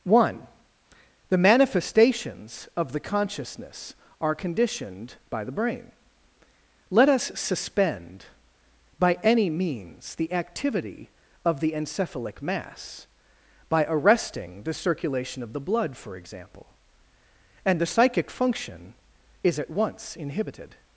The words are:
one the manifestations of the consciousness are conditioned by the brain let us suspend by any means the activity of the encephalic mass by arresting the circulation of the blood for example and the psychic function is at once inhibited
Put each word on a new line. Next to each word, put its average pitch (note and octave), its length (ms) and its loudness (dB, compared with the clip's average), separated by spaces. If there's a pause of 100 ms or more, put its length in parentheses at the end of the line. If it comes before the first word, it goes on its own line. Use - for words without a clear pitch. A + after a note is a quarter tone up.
one F#3 440 4 (800)
the F#3 80 4
manifestations G3 1400 4
of D#3 160 -2
the D3 80 -4
consciousness - 920 -6 (260)
are D#3 160 0
conditioned D3+ 840 -4 (120)
by A2 140 -4
the A#2 80 -6
brain F#3+ 400 -4 (1000)
let B3 200 6
us C4 260 0
suspend F#2+ 920 -4 (720)
by F3+ 260 4
any A3 260 4
means D3+ 640 -4
the D#3+ 160 -2
activity F3+ 800 -4 (340)
of D#3+ 160 2
the D#3 140 0
encephalic D3+ 680 -6
mass - 640 -8 (600)
by D#3+ 220 4
arresting C3+ 760 2
the D#3 100 -4
circulation C3+ 720 -2
of A2 80 -10
the C#3 80 -6
blood F3 380 -2
for G2 180 -12
example F#2 520 -16 (1000)
and F3+ 160 4
the E3+ 40 4
psychic A#3+ 460 2
function F#2+ 600 -4 (500)
is D3+ 160 2
at - 120 -6
once - 440 -4
inhibited D3 600 -8 (180)